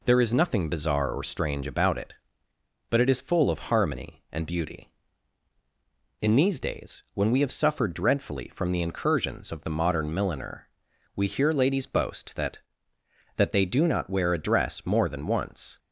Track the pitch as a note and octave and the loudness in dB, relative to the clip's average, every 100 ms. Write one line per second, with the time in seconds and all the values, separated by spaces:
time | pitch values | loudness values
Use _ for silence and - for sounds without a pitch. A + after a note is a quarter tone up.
0 | - B2 A#2 B2 E3+ G#2+ D#2+ D2+ D2+ D2 | 4 4 4 2 2 0 0 0 0 2
1 | C2+ A#1 - - D#2 C#2+ C#2 C2 F#2 C2+ | 0 -2 -4 -2 -2 -2 -4 0 0 0
2 | - - _ _ _ _ _ _ _ A2+ | -8 -16 _ _ _ _ _ _ _ 2
3 | B2 B2+ - F3 A2+ D#2+ - A2+ F2+ C2 | 2 0 0 2 2 0 0 2 2 -2
4 | C2+ - _ D#2+ D#2 E2+ D#2+ - - _ | -10 -16 _ -6 -2 -2 -4 -8 -18 _
5 | _ _ _ _ _ _ _ _ _ _ | _ _ _ _ _ _ _ _ _ _
6 | _ _ G#2 A2+ F#3 E3 C2 G#1 - - | _ _ 2 4 4 0 -6 -6 -10 -10
7 | _ - G#2+ C3 C#3 - D#3 - G#2+ E2+ | _ -2 2 2 0 2 0 2 -2 0
8 | G2+ C#3 - C#2 - - F2+ F2+ E2+ - | 0 0 -4 -8 -8 -4 0 0 -2 -2
9 | D3+ D3+ C#2 A1 - D#2+ - D#2 E2+ E2+ | 0 0 -2 -4 -4 -4 -4 0 0 0
10 | D2+ E2+ G2+ D2 G#1 - _ _ _ _ | -2 -2 -2 -4 -8 -12 _ _ _ _
11 | _ - G2+ - D3 D#3 C3 C3+ - F2 | _ -2 -2 2 2 4 2 0 0 -2
12 | A1+ - - - D2 - _ _ _ _ | -2 -6 -10 -4 -6 -6 _ _ _ _
13 | _ _ _ - G2 G2+ F#2+ A#2 E3 G2 | _ _ _ 0 2 2 2 2 2 0
14 | - F#2+ F2 E2+ G#2+ G#2+ B1 - - G#2+ | 0 0 2 0 2 2 2 -2 0 0
15 | F2 C#2 D#2 G#2+ A#1 - - - _ | 0 -2 -2 -2 -2 -6 -6 -6 _